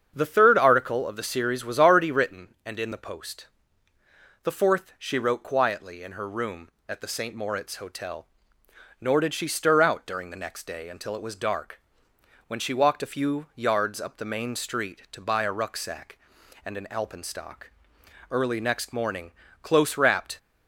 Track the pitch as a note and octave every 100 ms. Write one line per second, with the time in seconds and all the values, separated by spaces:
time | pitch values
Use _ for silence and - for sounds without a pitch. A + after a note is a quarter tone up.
0 | _ C3+ D3+ - A3 A#3 C3 B2+ - A#2+
1 | A#2+ G#2+ - B2+ A#2+ B2+ A#2+ A#2+ D#3+ F3+
2 | E3 C3+ B2+ F#2 F2+ _ A2+ A2 A2 G#2
3 | - E2+ - - - _ _ _ _ _
4 | _ _ - _ - - G3 F#3+ - _
5 | - C3+ A#2+ A#2+ - C3 A#2+ G2+ F#2+ F2
6 | F#2 F#2+ G2+ G#2+ A#2 F2 E2+ _ - G#2
7 | G2+ - A#2 A2+ G#2 G2+ - - F#2+ -
8 | F#2+ E2 - _ _ _ _ - - _
9 | B2 D3 D#3+ - D#3+ - D#3+ D#3 D#3+ G#2
10 | - F#2 F2+ F2+ E2+ - - E2+ E2 F2
11 | G#2+ G#2 A2 G2+ A2 F2+ - - _ _
12 | _ _ _ _ _ A#2 - B2+ C#3+ D3
13 | - C#3 C#3+ D3 D3+ - A#2 G#2+ G#2 G#2
14 | F#2 - G#2+ A2 A#2+ A#2 - A#2+ G2+ -
15 | - - F#2+ A2 G#2 G2 A2 - - D#2+
16 | - - _ _ - - G2 G2+ G2 A2
17 | A2 F2+ F2 - D#2+ - - _ _ _
18 | - - - B2+ B2+ A#2 A#2 A#2 - A#2+
19 | A2+ F#2+ E2+ _ - _ - D#3+ D3+ -
20 | C3+ F#2+ - - _ _